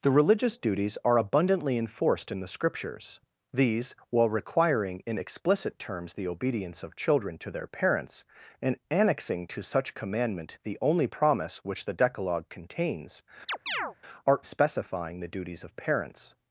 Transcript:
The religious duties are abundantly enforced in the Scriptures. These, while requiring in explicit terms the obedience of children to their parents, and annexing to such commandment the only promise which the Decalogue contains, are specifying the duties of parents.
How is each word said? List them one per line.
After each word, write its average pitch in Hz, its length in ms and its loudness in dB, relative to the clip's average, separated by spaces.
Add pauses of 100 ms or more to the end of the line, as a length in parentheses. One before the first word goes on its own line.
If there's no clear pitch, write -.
The 143 60 6
religious 185 480 6
duties 101 480 0
are 120 140 6
abundantly 151 580 2
enforced 113 540 0
in 98 80 -4
the 90 80 -6
Scriptures. - 720 -4 (340)
These, 120 400 2 (160)
while 117 220 4
requiring 107 760 0
in 113 140 -2
explicit - 580 0
terms 87 380 -8
the 95 120 -2
obedience 95 540 -2
of 85 140 -10
children 104 420 2
to 98 140 -10
their 85 160 -6
parents, - 580 -2 (380)
and 127 160 0 (100)
annexing 151 600 2
to - 120 -8
such 135 320 -2
commandment 101 720 -4
the 104 180 -6
only 160 240 4
promise 113 580 0
which 95 220 -6
the 101 80 -4
Decalogue 92 560 0
contains, 92 720 -6 (1040)
are 139 140 4
specifying 90 760 -2
the 87 80 -6
duties 87 360 -8
of 85 120 -16
parents. - 580 -4 (160)